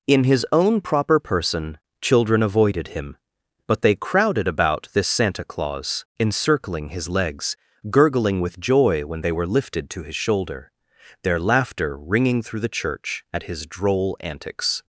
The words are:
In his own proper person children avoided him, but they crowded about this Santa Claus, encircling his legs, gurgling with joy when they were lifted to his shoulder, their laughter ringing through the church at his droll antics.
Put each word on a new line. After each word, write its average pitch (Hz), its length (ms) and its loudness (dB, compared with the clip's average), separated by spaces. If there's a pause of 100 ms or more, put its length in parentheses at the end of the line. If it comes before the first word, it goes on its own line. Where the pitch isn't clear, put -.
In 135 160 6
his 131 280 4
own 196 300 4
proper 156 380 2
person 80 580 -2 (240)
children 113 400 4
avoided 101 480 2
him, 76 280 -10 (500)
but 113 140 0
they 107 120 6
crowded 170 540 0
about 80 460 0
this 98 140 0
Santa 98 360 0
Claus, - 640 -6 (140)
encircling 104 680 -2
his 80 180 -8
legs, 87 480 -4 (340)
gurgling 120 520 2
with 87 180 -4
joy 104 460 2
when 82 160 -6
they 85 100 0
were 85 140 -2
lifted 87 460 -4
to 87 120 -10
his 76 120 -12
shoulder, 78 560 -4 (500)
their 87 180 0
laughter 90 560 0
ringing 117 460 0
through 110 200 -8
the 113 80 -4
church - 640 -6
at 85 120 -6
his 78 240 -10
droll 95 540 0
antics. - 600 -8 (180)